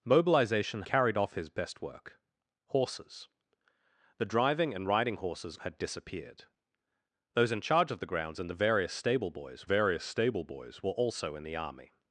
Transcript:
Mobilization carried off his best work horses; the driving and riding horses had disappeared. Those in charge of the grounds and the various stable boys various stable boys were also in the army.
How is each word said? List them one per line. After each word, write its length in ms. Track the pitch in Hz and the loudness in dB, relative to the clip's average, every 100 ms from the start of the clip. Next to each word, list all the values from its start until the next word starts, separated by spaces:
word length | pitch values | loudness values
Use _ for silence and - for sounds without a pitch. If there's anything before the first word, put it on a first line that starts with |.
Mobilization 800 | 117 143 175 156 110 107 101 110 | 6 4 6 4 4 0 0 -6
carried 320 | 95 135 123 101 | 0 2 2 2
off 180 | 101 | -2
his 140 | - 78 | -4 -6
best 320 | - 87 - | -6 -6 -8
work 380 | 73 62 - _ _ _ _ _ _ | -12 -12 -20 _ _ _ _ _ _
horses; 640 | 139 127 - - - - _ _ _ _ _ _ _ _ _ | -2 -2 -6 -14 -18 -20 _ _ _ _ _ _ _ _ _
the 60 | |
driving 480 | 98 113 131 151 160 | 0 4 4 4 0
and 140 | 95 95 | 0 2
riding 300 | 104 117 98 | 4 2 -2
horses 420 | 90 80 87 76 | -4 -6 -10 -8
had 180 | 92 - | -10 -6
disappeared. 680 | 87 - - 90 - - - _ _ _ _ _ _ _ _ | -6 -6 -10 -10 -12 -18 -20 _ _ _ _ _ _ _ _
Those 180 | - 120 | 2 2
in 80 | 113 | 2
charge 300 | - 160 165 | 2 2 2
of 80 | 139 | -2
the 80 | 85 | -4
grounds 320 | 87 80 80 | -4 -4 -6
and 100 | 87 | -6
the 60 | |
various 380 | 87 104 107 85 | 2 4 4 2
stable 380 | - 120 127 95 | -2 0 0 -2
boys 380 | 73 69 64 | -6 -14 -14
various 400 | - 101 104 82 | 0 4 4 0
stable 400 | - - 120 101 | -2 0 0 0
boys 400 | 76 67 62 - | -6 -10 -12 -4
were 80 | 98 | -4
also 460 | 92 123 - 82 | 0 0 0 -6
in 80 | 73 | -6
the 140 | 78 80 | -6 -4
army. 360 | 80 65 65 _ _ | -6 -8 -18 _ _